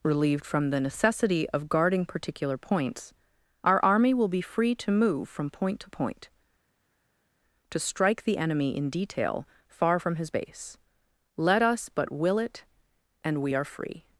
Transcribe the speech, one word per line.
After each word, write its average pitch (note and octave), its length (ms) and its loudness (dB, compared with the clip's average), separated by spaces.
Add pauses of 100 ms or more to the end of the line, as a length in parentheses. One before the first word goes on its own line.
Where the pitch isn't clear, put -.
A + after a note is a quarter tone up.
Relieved D3 420 2
from D3 260 0
the C#3 80 0
necessity E3+ 720 0
of D3 180 -2
guarding F3+ 360 2
particular D3 520 -6
points, - 560 -4 (500)
our F#3 220 4
army A3+ 300 6
will A#3 120 2
be F3+ 140 0
free A#3 320 0
to - 160 -4
move G3+ 400 2
from D3 220 -4
point F#3+ 280 -4
to - 120 -18
point, - 380 -6 (1400)
to E3 100 -2
strike - 420 0
the G#3+ 160 0
enemy D3+ 380 0
in C#3+ 120 -2
detail C#3 600 -4 (180)
far E3+ 320 2
from E3+ 200 -2
his D#3+ 120 -6
base. - 500 -8 (600)
Let F#3 260 2
us A#3 260 0
but - 220 -4
will F3 280 0
it - 260 -8 (580)
and D3+ 180 0
we C#3 140 -2
are C3+ 120 0
free. - 400 -12 (160)